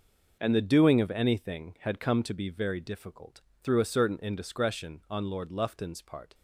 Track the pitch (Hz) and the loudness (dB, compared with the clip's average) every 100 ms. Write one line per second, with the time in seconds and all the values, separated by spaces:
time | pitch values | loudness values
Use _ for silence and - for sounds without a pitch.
0 | _ _ _ _ 113 113 101 143 156 127 | _ _ _ _ 2 2 4 6 8 6
1 | 101 101 120 117 - 82 80 - 113 101 | 2 0 0 0 -2 -10 -10 -8 -6 -4
2 | 127 120 117 95 98 85 104 92 85 101 | 0 0 -2 -6 -6 -4 -4 -4 -8 -12
3 | 92 - 82 - _ _ - 120 110 127 | -12 -18 -20 -20 _ _ 2 2 2 2
4 | 113 98 104 95 92 - 113 - 85 78 | 2 0 -6 -6 -8 -4 -2 -2 -10 -14
5 | _ 104 101 95 85 95 113 - 92 82 | _ -6 -4 -6 -6 -4 -6 -4 -10 -10
6 | _ 71 60 _ | _ -16 -16 _